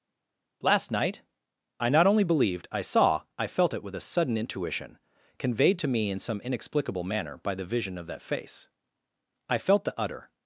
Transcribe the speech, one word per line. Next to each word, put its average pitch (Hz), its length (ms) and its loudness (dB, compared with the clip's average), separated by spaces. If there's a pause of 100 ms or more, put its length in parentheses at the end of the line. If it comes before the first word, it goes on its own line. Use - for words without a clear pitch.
(640)
"Last 180 280 4
night? 127 300 -2 (580)
I 120 100 2
not 156 160 6
only 208 160 4
believed, 135 480 2
I 104 120 -4
saw, 95 420 2 (120)
I 113 120 -4
felt 175 260 0
it 92 80 -4
with 95 140 -8
a 92 40 -6
sudden 135 380 0
intuition 85 600 -6 (400)
conveyed 135 400 2
to 147 80 -2
me 117 200 0
in 98 120 -4
some 104 220 -4
inexplicable 123 600 -4
manner 87 360 -4
by 98 180 -4
the 92 100 -6
vision 98 320 -4
of 85 80 -10
that 82 160 -10
face. - 460 -8 (800)
I 123 100 0
felt 196 280 2
the - 140 -4
utter 92 300 -6 (160)